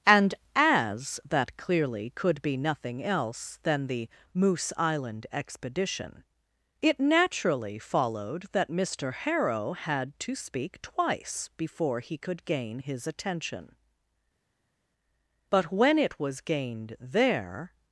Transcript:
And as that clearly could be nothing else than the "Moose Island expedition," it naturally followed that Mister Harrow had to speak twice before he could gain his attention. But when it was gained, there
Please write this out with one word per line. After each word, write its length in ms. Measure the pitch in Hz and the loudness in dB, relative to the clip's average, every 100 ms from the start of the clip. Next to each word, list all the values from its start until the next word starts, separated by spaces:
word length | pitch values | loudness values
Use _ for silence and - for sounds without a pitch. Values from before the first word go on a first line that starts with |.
And 280 | - 208 196 - _ | 10 8 8 2 _
as 640 | - 311 233 113 104 143 - - | 2 6 4 2 -4 -6 -12 0
that 280 | 156 123 - | 0 0 -4
clearly 540 | - 170 143 110 113 | 0 2 2 -2 -6
could 300 | - 185 147 | -2 0 2
be 160 | 147 131 | 0 0
nothing 460 | 151 143 123 123 | -2 -2 -6 -4
else 560 | 202 185 113 - - - | 0 0 0 -4 -12 -4
than 240 | 170 143 135 | 0 0 0
the 200 | 123 113 - _ | -4 -6 -12 _
"Moose 400 | 180 196 175 - - | 2 2 2 -4 -2
Island 500 | 165 156 127 107 113 | 0 0 -4 -10 -6
expedition," 880 | 139 - - 127 135 190 - - - _ _ _ _ _ _ | -8 -8 -10 -6 -4 -4 -4 -10 -14 _ _ _ _ _ _
it 200 | 311 294 | 0 2
naturally 800 | 285 320 359 - 185 135 104 104 | 4 4 2 0 0 0 -4 -10
followed 640 | - 160 123 110 104 160 190 | -2 0 2 -2 -6 -8 -4
that 180 | 202 165 | -2 0
Mister 400 | 170 190 - 135 | 0 -2 -2 -6
Harrow 640 | - 294 330 180 110 107 | -4 -2 0 0 0 -4
had 440 | 175 - 143 131 _ | -6 -2 -2 -2 _
to 160 | - 170 | -8 -8
speak 440 | - 127 147 - | -6 -6 -6 -10
twice 680 | - - 339 - - - - - | -6 -2 0 -2 -6 -10 -12 -8
before 420 | 160 - 156 120 | -8 -2 -2 -2
he 180 | - 160 | -6 -8
could 280 | - 175 | -6 -8
gain 340 | - 147 117 117 | -4 -4 -4 -8
his 300 | 139 131 156 | -8 -6 -8
attention. 680 | - 202 170 - 98 82 _ _ _ _ _ _ _ _ _ _ _ _ _ _ _ _ _ _ | -6 -6 -6 -6 -10 -14 _ _ _ _ _ _ _ _ _ _ _ _ _ _ _ _ _ _
But 200 | 190 160 | 2 2
when 280 | 190 262 311 | 4 6 6
it 180 | 254 - | 2 0
was 220 | 143 135 | -4 -4
gained, 560 | - 151 127 113 110 113 | -2 -2 -2 -6 -10 -12
there 720 | 127 175 262 156 90 98 175 _ _ | -2 2 2 2 -4 -8 -10 _ _